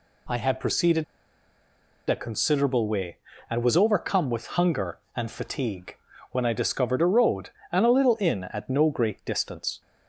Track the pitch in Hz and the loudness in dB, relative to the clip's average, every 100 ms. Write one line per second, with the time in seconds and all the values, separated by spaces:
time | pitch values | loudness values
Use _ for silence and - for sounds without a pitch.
0 | _ _ - 120 127 127 113 - 175 160 | _ _ -6 -2 -2 0 -2 0 2 2
1 | 156 _ _ _ _ _ _ _ _ _ | -2 _ _ _ _ _ _ _ _ _
2 | - 117 - 107 - 143 139 123 107 104 | -4 -4 -4 -4 0 0 2 0 0 -2
3 | 90 - - - - 120 120 151 208 208 | -4 -10 -20 -20 -6 0 2 2 2 0
4 | - 190 139 117 - - 180 143 92 - | 0 0 0 -4 -2 0 2 0 -4 -8
5 | _ - 117 - - - 123 92 90 - | _ -6 -6 -6 -8 -4 -4 -4 -10 -20
6 | _ - - 127 120 110 - - 120 127 | _ -20 -6 -2 0 0 -2 -2 0 2
7 | 175 214 202 95 92 _ - 180 233 254 | 2 4 2 0 -6 _ -4 2 4 4
8 | 262 - 170 104 92 107 - 135 156 143 | 4 2 0 0 -4 -6 -2 2 2 2
9 | 110 - - 107 - - - - _ _ | -2 -2 -4 -4 -4 -8 -8 -12 _ _